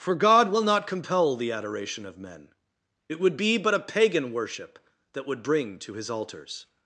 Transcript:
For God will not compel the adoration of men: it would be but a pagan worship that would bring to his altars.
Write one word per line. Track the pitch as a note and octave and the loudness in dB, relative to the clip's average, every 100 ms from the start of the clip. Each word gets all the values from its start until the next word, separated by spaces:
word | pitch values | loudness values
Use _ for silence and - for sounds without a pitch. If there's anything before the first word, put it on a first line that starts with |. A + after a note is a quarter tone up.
For | - | -2
God | E3+ G#3 A3+ A3+ | 2 6 6 6
will | G#3+ | 2
not | G#3+ G#3 G3+ | 2 2 0
compel | F#3 - F#3 D#3+ | -6 0 2 2
the | B2 A#2+ | 2 -2
adoration | A2 G#2 G#2 G2+ - G2 | -4 -4 -6 -6 -8 -12
of | F2+ | -14
men: | F#2+ D#2+ C#2+ _ _ _ _ _ _ | -16 -16 -20 _ _ _ _ _ _
it | D#3+ | 0
would | F#3 D3 | 0 2
be | G#3+ A3+ | 2 2
but | G#3+ | 2
a | G3+ | 0
pagan | - G#3 A3+ E3 B2+ | 0 2 4 4 -2
worship | A#2 G#2+ - E2+ - _ _ _ | -4 -6 -8 -14 -20 _ _ _
that | C#3 B2+ | -10 -6
would | B2+ | -6
bring | A2+ D#3 A2+ F#2 | 0 0 0 -10
to | - | -12
his | G#2 G#2+ | -10 -6
altars. | A2+ G#2+ F2+ C#2+ - - _ | -6 -6 -12 -14 -16 -18 _